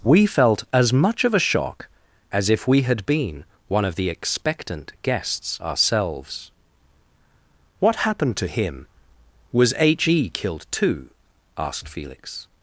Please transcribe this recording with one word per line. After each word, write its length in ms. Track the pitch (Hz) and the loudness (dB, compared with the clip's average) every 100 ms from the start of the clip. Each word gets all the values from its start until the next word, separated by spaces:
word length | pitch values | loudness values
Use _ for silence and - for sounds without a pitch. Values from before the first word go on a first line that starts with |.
We 220 | 107 180 | 6 6
felt 380 | 208 - 123 110 - | 6 4 4 4 0
as 180 | 127 120 | 2 4
much 320 | 127 185 226 | 4 2 2
of 120 | 247 | 0
a 100 | 208 | 2
shock 420 | - 87 69 - - _ _ _ _ | 0 -2 -4 -10 -20 _ _ _ _
as 180 | 101 101 | -2 2
if 200 | 110 - | 0 4
we 140 | 135 | 2
had 220 | 127 117 | 2 -2
been 380 | 98 151 110 73 - _ _ | 0 -2 -2 -8 -16 _ _
one 160 | 101 | 0
of 140 | 98 87 | 0 0
the 120 | 92 | -4
expectant 840 | 82 - - 156 156 - 80 73 _ | -4 -8 -4 -4 -4 -8 -10 -10 _
guests 560 | - 117 - - - - | -2 -2 -4 -8 -8 -8
ourselves. 920 | 82 76 - 110 92 71 65 - - _ _ _ _ _ _ _ _ _ _ _ _ _ | -6 -2 0 0 0 -6 -10 -16 -16 _ _ _ _ _ _ _ _ _ _ _ _ _
"What 260 | 214 220 220 | 0 2 -2
happened 300 | 208 139 101 | 0 -2 -2
to 100 | 90 | -4
him? 400 | - 92 67 - _ _ _ _ _ _ | -2 -4 -6 -18 _ _ _ _ _ _
Was 220 | 120 123 - | 2 2 4
H 300 | 156 160 160 | 2 2 2
E 220 | 165 104 | 0 0
killed 380 | - 98 80 - | -4 -6 -6 -8
too?" 380 | - 190 80 64 _ _ _ _ - | -2 0 -2 -8 _ _ _ _ -8
asked 320 | 71 - - | -6 -8 -12
Felix. 580 | 82 69 65 - - - _ | -12 -12 -14 -16 -18 -20 _